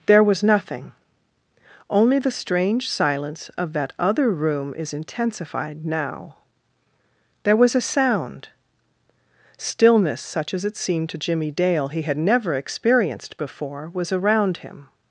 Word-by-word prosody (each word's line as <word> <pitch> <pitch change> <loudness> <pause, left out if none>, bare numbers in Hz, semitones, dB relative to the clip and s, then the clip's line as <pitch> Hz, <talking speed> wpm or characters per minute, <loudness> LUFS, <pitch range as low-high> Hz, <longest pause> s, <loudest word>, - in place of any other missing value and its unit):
There 210 0 +9
was 205 -2 +2
nothing. 210 -1 +1 1.0
Only 230 +7 +4
the 270 0 0
strange 210 +3 -1
silence 145 +1 -2
of 175 -3 -4
that 145 -4 -3
other 215 +9 +2
room 150 -5 -2
is 155 -2 -7
intensified 160 -3 -5
now. 160 -3 -5 1.1
There 210 +1 +5
was 245 +2 +5
a 255 - +4
sound; 265 0 -1 1.1
stillness 225 -8 +4
such 155 +1 -5
as 185 0 -3
it 210 +1 -4
seemed 165 -3 -2
to 165 - -7
Jimmie 155 -1 -2
Dale 165 -3 0
he 160 +2 -4
had 145 -2 -2
never 185 - +2
experienced 200 - 0
before 145 +1 -8
was 175 0 -5
around 200 0 +2
him. 140 -2 -16
180 Hz, 135 wpm, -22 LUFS, 150-215 Hz, 1.1 s, There